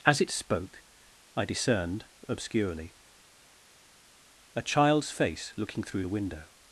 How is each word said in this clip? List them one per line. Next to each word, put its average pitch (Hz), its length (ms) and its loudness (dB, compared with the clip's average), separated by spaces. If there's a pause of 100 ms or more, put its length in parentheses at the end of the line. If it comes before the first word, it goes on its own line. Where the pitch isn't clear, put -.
As 147 160 6
it - 120 0
spoke, - 500 -4 (560)
I 107 80 0
discerned, 101 600 0 (220)
obscurely, 90 680 -4 (1600)
a 120 80 -4
child's 147 480 4
face - 440 -2
looking 107 280 -6
through 98 200 -4
the 95 140 -2
window. 87 300 -4 (260)